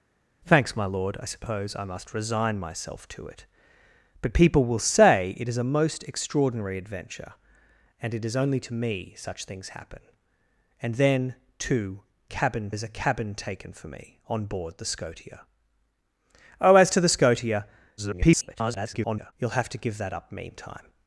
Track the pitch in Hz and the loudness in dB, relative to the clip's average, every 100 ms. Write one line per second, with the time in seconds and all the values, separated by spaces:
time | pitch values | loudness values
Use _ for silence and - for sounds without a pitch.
0 | _ _ _ _ - 160 117 - 98 95 | _ _ _ _ 4 4 4 -4 -4 -2
1 | 92 - - - - 104 101 - 98 92 | -4 -4 -10 -10 -6 -6 -6 -8 -8 -10
2 | - 113 110 110 113 104 82 80 - - | -8 -6 -2 0 0 -2 -6 -10 -12 -12
3 | - - - - - _ _ _ _ _ | -14 -14 -14 -16 -20 _ _ _ _ _
4 | _ - 123 175 170 151 120 113 - - | _ -8 0 6 8 8 4 0 0 8
5 | 208 107 92 - 120 120 123 147 156 - | 8 8 2 -4 -4 -2 0 0 0 -2
6 | - - - 151 135 117 98 95 101 95 | -10 -10 -2 0 2 0 -6 -6 -8 -12
7 | - - - - _ _ _ _ _ _ | -10 -14 -16 -18 _ _ _ _ _ _
8 | 117 113 113 123 139 131 - 117 117 98 | -6 -4 -2 0 0 0 -4 -6 -4 -4
9 | 87 - - 90 - 95 - - 80 - | -8 -14 -12 -12 -12 -12 -14 -16 -16 -20
10 | _ _ _ _ _ _ _ _ 120 113 | _ _ _ _ _ _ _ _ -6 2
11 | 139 135 127 - _ _ - 131 98 101 | 4 4 -2 -6 _ _ -2 0 -2 -8
12 | _ _ _ - 135 117 104 104 110 - | _ _ _ -2 -2 -2 -6 -8 -8 -4
13 | 151 123 107 101 - 98 90 92 82 65 | -2 -2 -4 -6 -10 -10 -12 -16 -16 -16
14 | - _ - 113 104 101 82 - 110 - | -18 _ -6 -6 -4 -6 -8 -10 -10 -8
15 | 82 - - - - _ _ _ _ _ | -10 -12 -20 -20 -20 _ _ _ _ _
16 | _ _ _ _ - - 185 190 180 196 | _ _ _ _ -20 2 8 8 8 4
17 | 170 - 131 120 117 104 104 _ _ - | 2 4 4 4 0 -4 -4 _ _ -10
18 | 101 95 165 170 - - 113 113 104 - | -8 4 6 6 2 -4 -4 -4 -6 -4
19 | 110 107 - _ 120 127 - 110 120 104 | -4 -4 -8 _ -2 -2 -4 -6 -6 -4
20 | 98 85 - 95 87 - - - - _ | -6 -8 -10 -12 -12 -14 -16 -16 -18 _